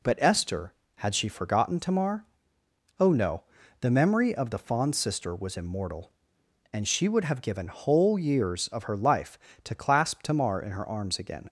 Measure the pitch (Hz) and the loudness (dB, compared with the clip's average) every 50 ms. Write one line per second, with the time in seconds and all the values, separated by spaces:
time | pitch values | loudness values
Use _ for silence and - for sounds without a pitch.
0 | _ 127 117 - 139 170 214 - - - - 85 82 87 _ _ _ _ _ - | _ 0 0 4 4 4 4 4 0 -2 -4 -6 -6 -10 _ _ _ _ _ -4
1 | - 104 101 - - 104 - - 92 - - 107 - - 180 175 - 185 185 190 | -4 -2 0 0 -4 -4 -4 -6 -2 2 4 2 4 2 0 -4 -2 -2 -2 0
2 | 190 196 208 214 214 _ _ _ _ _ _ _ _ _ _ _ _ _ _ - | 0 -2 -4 -6 -10 _ _ _ _ _ _ _ _ _ _ _ _ _ _ 2
3 | 185 190 165 120 101 87 - - _ _ _ - - - _ _ - 123 123 135 | 4 4 6 4 2 0 -2 -4 _ _ _ -20 -20 -20 _ _ 0 4 4 6
4 | 151 196 214 226 247 247 - - 135 117 110 - - - 120 117 131 147 143 - | 6 4 4 2 2 0 0 -2 -4 -4 -4 -8 -4 -2 -2 0 0 0 0 -2
5 | - 107 98 - - 90 87 87 95 95 - 90 85 87 90 95 95 87 80 82 | -2 -4 -4 -4 -6 -6 -6 -4 -6 -6 -6 -6 -6 -6 -4 -4 -6 -6 -8 -10
6 | 82 _ _ _ _ _ _ _ _ _ _ _ _ _ - 107 101 - - - | -12 _ _ _ _ _ _ _ _ _ _ _ _ _ -6 -4 -2 -2 0 0
7 | 175 208 220 226 185 143 151 127 - 113 98 95 92 90 - - - 139 147 160 | 0 2 2 0 0 0 -4 -2 -2 -6 -4 -4 -6 -8 -10 -6 0 4 4 6
8 | 185 208 214 196 165 147 143 135 104 90 90 90 - - - 113 - - 107 98 | 6 4 2 2 0 2 2 2 2 0 0 -4 -6 -6 -6 -8 -4 -4 -4 0
9 | 104 139 143 92 73 - - _ - - - _ _ - 143 - - - 139 147 | 2 2 2 2 -2 -10 -16 _ -20 -20 -20 _ _ -10 -10 -4 2 2 4 4
10 | 160 - - _ - - 151 151 131 110 95 95 - 104 92 95 - - 107 107 | 4 0 -4 _ -4 -2 0 0 2 0 0 -2 -4 -6 -6 -6 -6 -6 -6 -6
11 | 104 95 - - 90 - 80 71 - - | -2 -2 -2 -4 -4 -8 -10 -10 -10 -14